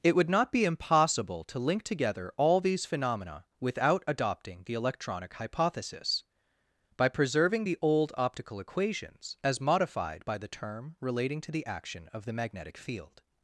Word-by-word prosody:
It 170 0 +7
would 175 -1 +5
not 235 +7 +4
be 240 -5 +5
impossible 155 - +3
to 130 - -8
link 170 - 0
together 100 - -2
all 160 +6 +6
these 190 -1 +1
phenomena 105 - -3
without 130 +8 +2
adopting 95 -10 -3
the 120 - -6
electronic 105 -6 -4
hypothesis, 165 +9 -1 0.7
by 130 - +6
preserving 155 - +3
the 175 -4 -1
old 155 -1 +4
optical 125 -5 -3
equations 195 - -4
as 135 -3 +2
modified 135 - +1
by 110 - -3
the 105 0 -12
term 115 +13 -10
relating 130 +3 -2
to 165 - -11
the 160 -2 -3
action 90 -5 -8
of 110 -2 -11
the 120 - -6
magnetic 100 -9 -6
field. - - -10
130 Hz, 155 wpm, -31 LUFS, 105-165 Hz, 0.7 s, It